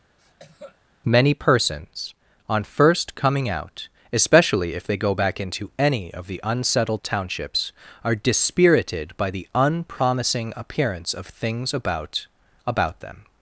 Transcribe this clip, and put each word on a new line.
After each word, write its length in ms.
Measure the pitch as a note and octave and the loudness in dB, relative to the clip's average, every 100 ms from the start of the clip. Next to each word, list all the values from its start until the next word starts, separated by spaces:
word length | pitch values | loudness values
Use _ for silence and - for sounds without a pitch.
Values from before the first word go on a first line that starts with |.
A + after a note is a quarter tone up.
| _ _ _ _ - _ - _ _ _ - | _ _ _ _ -20 _ -20 _ _ _ 2
Many 280 | A#2+ C#3 | 4 4
persons, 800 | - - B2 - D2 D2+ - - _ _ _ - | 2 4 4 2 -6 -10 -14 -16 _ _ _ -2
on 140 | G#2+ | -2
first 500 | G2+ - D3+ F3 - | -2 4 6 6 -4
coming 340 | - C3+ C#3 B2 | -2 0 0 -2
out, 420 | E2 D#2+ - - _ _ | -4 -6 -14 -18 _ _
especially 640 | A#2 - D#3 - G2+ F2 | -2 6 6 6 0 0
if 140 | D#2+ - | -4 -4
they 100 | G2+ | -2
go 160 | G#2 | 0
back 260 | G2 G2 - | 0 -2 -2
into 300 | F#2+ - G#2 - | -8 -8 -10 0
any 340 | C#3+ B2+ F#2 | 0 0 -6
of 100 | - | -12
the 160 | F2+ F#2 | -10 -6
unsettled 600 | G#2+ B2 B2 B2+ A2+ A2 | -4 -2 0 0 0 -2
townships, 680 | - G#2 F#2 - D2 - - _ - - | -2 -4 -4 -8 -6 -6 -6 _ -20 -8
are 120 | A#2 | -4
dispirited 1000 | A2 B2+ A2 - - F3 C#3+ - E2+ D#2 | 0 0 0 -2 4 6 6 2 -6 -8
by 140 | - G2 | -4 -4
the 180 | F#2+ - | -4 -4
unpromising 1000 | B2 C#3 E3 E3+ - B2+ B2+ A#2+ B2 A2+ A2+ | 0 2 0 -8 -2 0 0 -2 -4 -6 -10
appearance 560 | - - B2+ F2+ F2 | -8 -2 -2 -4 -8
of 140 | - - | -10 -12
things 480 | - A2+ A#2 B2+ | -6 -4 -4 -4
about 500 | C#3+ G2+ E2 D2+ - - _ _ _ | -4 -2 -4 -4 -10 -10 _ _ _
about 360 | - - E2 - | -2 0 -2 -4
them. 240 | G#1 - - _ | -16 -16 -20 _